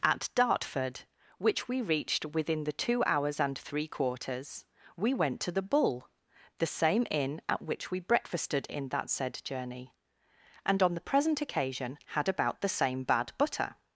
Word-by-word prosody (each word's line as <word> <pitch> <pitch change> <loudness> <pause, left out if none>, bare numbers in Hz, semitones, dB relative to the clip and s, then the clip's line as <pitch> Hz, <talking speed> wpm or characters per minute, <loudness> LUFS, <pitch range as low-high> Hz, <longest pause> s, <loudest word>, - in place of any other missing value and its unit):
At - - +3
Dartford, 135 - +1 0.4
which 430 -10 +2
we 250 +1 -1
reached 160 -9 +1
within 155 0 -1
the 150 0 -2
two 240 - +1
hours 145 -2 +2
and 135 -1 +1
three 150 +3 -4
quarters, 130 -1 -4 0.3
we 225 +9 +2
went 145 - +1
to 180 - -1
the 195 - 0
Bull, 190 - +1 0.5
the 165 - +2
same 165 +9 +3
inn 145 +1 0
at - - +1
which - - -5
we 185 - -1
breakfasted 175 -7 +1
in 135 -2 -5
that 140 +1 -2
said 130 -2 -1
journey, 125 -1 -7 0.7
and 195 0 +3
on 180 -2 +5
the 170 - -7
present 295 +2 +3
occasion 130 - -2 0.2
had 150 - +1
about 190 - +1
the 200 - +1
same 130 -6 +1
bad 120 -1 +2
butter. 285 +3 0
150 Hz, 170 wpm, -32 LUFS, 135-195 Hz, 0.7 s, on